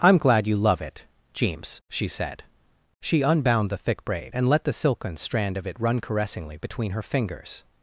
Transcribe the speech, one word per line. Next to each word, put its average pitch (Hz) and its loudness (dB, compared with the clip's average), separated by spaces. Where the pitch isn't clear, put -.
"I'm 185 8
glad 113 4
you 107 2
love 101 2
it, - -12
Jeems," 82 -4
she - -2
said. - -6
She 156 2
unbound 127 2
the 95 -4
thick - -4
braid 87 -6
and 127 0
let 143 4
the - 0
silken 113 -2
strand 101 -2
of 92 -6
it 90 -8
run 117 2
caressingly 101 -4
between 104 -4
her 104 -4
fingers. - -4